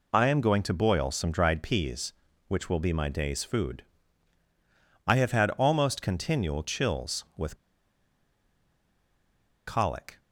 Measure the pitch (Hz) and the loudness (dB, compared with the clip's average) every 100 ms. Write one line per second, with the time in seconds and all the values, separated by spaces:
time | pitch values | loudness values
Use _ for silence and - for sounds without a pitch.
0 | _ 104 127 147 113 101 98 90 110 90 | _ 2 4 4 4 2 2 2 4 4
1 | 67 - 85 82 82 80 - 113 71 60 | 0 -2 -2 2 2 2 -2 -2 -2 -6
2 | - _ _ _ _ 95 - 87 87 80 | -10 _ _ _ _ -4 -2 -2 0 0
3 | 73 71 73 69 - 120 71 62 _ _ | -2 -2 -4 -4 -4 -4 -4 -8 _ _
4 | _ _ _ _ _ _ _ _ _ _ | _ _ _ _ _ _ _ _ _ _
5 | - 123 123 117 104 - 135 156 139 - | 2 2 4 4 2 4 2 4 0 -2
6 | - 90 - 156 85 73 - - 127 71 | -4 -4 -2 -2 -2 -4 -6 -2 -2 -2
7 | 62 - - - 78 - _ _ _ _ | -6 -10 -10 -8 -8 -8 _ _ _ _
8 | _ _ _ _ _ _ _ _ _ _ | _ _ _ _ _ _ _ _ _ _
9 | _ _ _ _ _ _ - - 98 62 | _ _ _ _ _ _ -8 -2 -2 -4
10 | - - _ | -14 -20 _